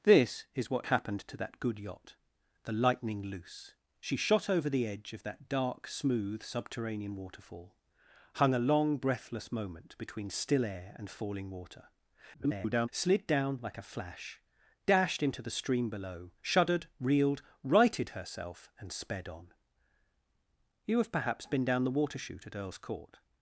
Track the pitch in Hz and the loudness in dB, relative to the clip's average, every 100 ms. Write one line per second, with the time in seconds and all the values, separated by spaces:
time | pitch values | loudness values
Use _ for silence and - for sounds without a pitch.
0 | - 190 117 - - - 113 123 - 123 | 10 10 8 -2 -8 -6 -2 -4 2 2
1 | - 101 - 110 110 - 123 104 101 - | 2 -6 -6 -8 -8 -2 -4 -2 -8 -12
2 | - - _ _ _ _ - 110 123 127 | -18 -20 _ _ _ _ -4 2 4 2
3 | 113 104 98 98 90 - - _ _ _ | -2 -4 -6 -8 -12 -18 -18 _ _ _
4 | - 123 - 214 - 185 147 135 113 104 | -4 -4 4 2 4 0 2 0 0 -4
5 | - 107 104 - - 135 127 - - - | -10 -10 -10 -12 -4 -2 -2 -4 -10 -2
6 | 139 120 101 110 - 123 - - 113 107 | 0 2 0 -4 -6 -6 -6 -6 -4 -4
7 | 101 98 95 - - 87 90 _ _ _ | -4 -6 -10 -14 -14 -16 -16 _ _ _
8 | _ - - - 139 127 123 151 151 143 | _ -20 -18 2 4 4 4 4 4 2
9 | 131 120 - 113 - 117 101 82 - - | 0 -2 -4 -10 -4 -4 -4 -8 -14 -12
10 | - - 101 - - 139 113 95 92 - | -10 -8 -6 -6 0 2 2 -4 -12 -12
11 | 101 - 104 98 98 92 87 - - _ | -14 -6 -6 -4 -6 -10 -12 -18 -20 _
12 | _ _ - - 143 101 110 117 117 - | _ _ -20 -4 -4 -2 0 0 0 -2
13 | 175 190 - 143 139 131 117 - - - | 2 2 4 2 2 -2 -6 -10 -10 -10
14 | 90 - - - _ _ _ _ - 190 | -8 -10 -14 -16 _ _ _ _ 2 4
15 | 180 - 143 - 117 - - 123 117 104 | 2 0 0 0 -6 -6 0 2 0 -4
16 | 95 87 90 _ - 185 170 175 - _ | -6 -8 -12 _ 2 4 4 2 -2 _
17 | 127 143 143 143 - _ 135 180 240 - | 2 4 4 0 -8 _ 4 6 6 4
18 | 120 101 90 - 87 87 - _ 98 - | -4 -6 -8 -8 -8 -10 -20 _ -10 -10
19 | - 98 87 82 87 _ _ _ _ _ | -8 -8 -8 -12 -16 _ _ _ _ _
20 | _ _ _ _ _ _ _ _ - 233 | _ _ _ _ _ _ _ _ 0 0
21 | 220 160 120 - - 139 127 127 127 135 | 2 0 -2 -4 -2 0 2 2 2 2
22 | 147 135 - 87 - 104 98 - - 92 | 0 -2 -8 -12 -10 -8 -8 -10 -8 -8
23 | - - _ _ | -8 -20 _ _